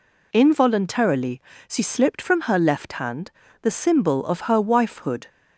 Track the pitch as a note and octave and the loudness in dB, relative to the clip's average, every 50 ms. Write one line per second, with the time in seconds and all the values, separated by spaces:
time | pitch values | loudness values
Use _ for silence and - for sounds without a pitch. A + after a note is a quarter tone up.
0 | _ _ _ _ _ _ - G#3+ C4 D4+ D#4 - C4 B3 A3 G#3 G3 F3 - - | _ _ _ _ _ _ 2 4 4 6 6 4 2 2 2 0 -2 -2 -2 0
1 | A#3 G3 C#3+ C3 B2+ B2+ B2 - _ - - - - _ - - G#3+ - - - | 0 2 0 0 -2 -6 -8 -10 _ -20 -20 -20 -12 _ -4 -4 -4 -2 0 0
2 | B3 D4+ - - - - F4+ E4+ - - G3+ F3+ E3+ D#3 C#3+ D3 - - - - | 0 0 0 -6 -4 -4 -4 -2 0 0 0 2 2 2 0 -2 -6 -14 -10 -8
3 | C3+ A#2+ A#2+ C#3+ F#3+ - _ _ _ _ _ _ - A3+ - - - E4+ E4+ D4 | -8 -8 -8 -10 -12 -14 _ _ _ _ _ _ -4 -4 -2 0 0 2 2 2
4 | F#3 E3+ C#3 C3+ - - F3 - - - A3+ A3 G#3 G#3+ A#3 A#3+ A#3 G#3+ - - | 2 2 0 0 -2 -4 -6 -6 -2 0 0 0 2 2 0 0 0 -2 -6 -8
5 | - C#3 B2 B2 - - _ _ _ _ _ | -6 -6 -6 -6 -8 -16 _ _ _ _ _